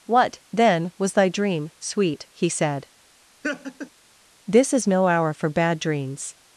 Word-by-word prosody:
"What, 245 +3 +3
then, 180 -7 +3
was 195 -1 -2
thy 200 -2 +4
dream, 175 -5 -3
sweet?" 185 -9 -2
he 175 - -1
said. 145 -4 -2 1.6
"This 240 +8 +5
is 245 -6 +1
no 185 -1 +3
hour 165 -3 +2
for 160 +1 -3
bad 170 0 +1
dreams." 145 -3 -5
175 Hz, 135 wpm, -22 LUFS, 155-205 Hz, 1.6 s, This